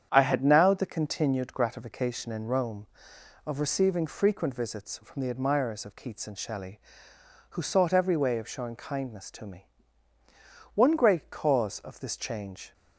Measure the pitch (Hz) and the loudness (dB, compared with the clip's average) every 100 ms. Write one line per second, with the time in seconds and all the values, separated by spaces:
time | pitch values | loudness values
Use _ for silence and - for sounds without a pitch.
0 | _ 139 135 131 135 147 185 196 190 - | _ 4 6 2 6 8 6 4 -2 -2
1 | 151 - 147 131 127 - 117 - 123 - | -4 0 0 0 -4 -2 -2 -2 -14 -4
2 | 123 117 120 110 110 131 120 104 104 - | -4 -4 -8 -6 -2 -2 -2 -8 -14 -20
3 | - - - - - 139 147 - 190 175 | -20 -20 -20 -14 -8 -4 -2 2 2 2
4 | 160 - 202 202 147 120 117 107 - - | -4 2 0 2 -4 -2 -6 -6 -10 -14
5 | - - 131 123 135 143 123 107 104 - | -10 -6 -4 -2 0 0 0 -6 -12 -10
6 | 123 107 - 101 - 104 95 110 - - | -12 -10 -10 -10 -8 -8 -8 -14 -20 -20
7 | - - - - _ - - 196 175 185 | -20 -20 -20 -20 _ -8 0 2 4 4
8 | 180 160 135 117 107 - 120 117 - 139 | 2 2 2 0 -4 -8 -8 -8 -6 -6
9 | 131 107 - - 104 92 _ _ _ _ | -6 -8 -14 -12 -14 -14 _ _ _ _
10 | _ _ _ _ - - - - 262 320 | _ _ _ _ -20 -20 -8 4 4 6
11 | 226 175 - - 156 131 104 - - - | 4 4 -2 -2 2 2 0 -6 -14 -10
12 | - - - 110 101 92 - _ _ | -10 -8 -8 -6 -8 -12 -18 _ _